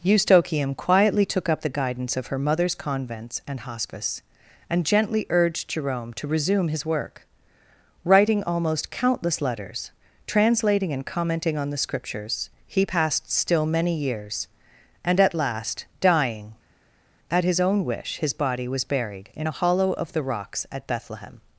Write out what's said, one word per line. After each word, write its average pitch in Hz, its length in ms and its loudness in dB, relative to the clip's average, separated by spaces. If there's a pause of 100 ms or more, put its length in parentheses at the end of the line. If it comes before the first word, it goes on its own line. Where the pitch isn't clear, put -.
Eustochium 165 720 4
quietly 196 520 4
took - 200 -2
up 160 160 0
the 147 80 -2
guidance 127 460 -2
of 131 120 -4
her 135 120 -2
mother's 160 360 0
convents 120 680 -6
and 139 160 -6
hospice - 600 -8 (480)
and 170 160 0
gently 214 440 2
urged 170 400 0
Jerome 127 440 -4
to - 140 -8
resume 160 420 0
his 151 160 -4
work. 156 400 -4 (800)
Writing 202 400 6
almost 170 460 -2
countless 247 500 0
letters, 117 500 -4 (340)
translating 208 680 2
and 135 120 -4
commenting 165 520 -2
on 143 140 -2
the 143 60 -4
Scriptures - 720 -6 (160)
he 190 200 0
passed 165 480 -2
still 156 340 0
many 165 300 0
years, 117 540 -4 (540)
and 180 180 2
at 196 120 4
last, 120 520 -4 (140)
dying, 120 540 2 (760)
at 175 160 2
his 180 160 2
own 190 240 2
wish - 360 -4
his 143 120 -2
body 127 360 -2
was 131 160 -4
buried 107 500 -4
in 156 140 -4
a 156 40 -2
hollow 185 420 2
of - 200 -4
the 156 100 0
rocks 113 480 -6
at 135 160 -8
Bethlehem. 107 540 -8 (180)